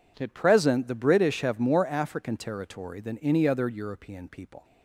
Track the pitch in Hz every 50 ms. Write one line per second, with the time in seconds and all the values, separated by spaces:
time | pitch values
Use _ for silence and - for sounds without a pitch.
0 | _ _ _ - 135 117 _ - - 175 214 214 151 143 123 127 127 123 123 113
1 | 120 139 170 202 190 156 131 - - 127 113 107 120 127 147 175 185 139 147 147
2 | 147 - - - - - 113 - - 113 107 98 95 _ - 101 92 87 87 101
3 | 107 113 113 110 156 147 151 160 156 147 135 127 123 123 117 104 104 104 101 -
4 | - - 98 92 90 85 - - 92 _ - - _ _ _ _